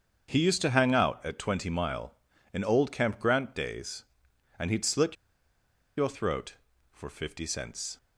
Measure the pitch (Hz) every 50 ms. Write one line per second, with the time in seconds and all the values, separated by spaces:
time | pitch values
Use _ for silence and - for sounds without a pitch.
0 | _ _ _ _ _ - - 139 160 185 185 - - 151 123 131 131 127 127 127
1 | 98 73 - - - 80 82 - - - 98 87 - 90 82 87 87 76 65 57
2 | 58 - _ _ _ _ _ _ _ _ - 95 104 107 110 131 147 - - -
3 | 123 110 - - - 117 123 135 135 - - - 69 60 55 58 - - - -
4 | _ _ _ _ _ _ _ _ _ _ _ - 85 90 110 107 - - - 135
5 | 156 165 - _ _ _ _ _ _ _ _ _ _ _ _ _ _ _ _ 147
6 | 143 131 - - 113 92 73 65 - - - _ _ _ _ _ _ _ _ -
7 | - 73 - - 78 76 - - 82 78 - - 64 58 - - - - - _
8 | _ _ _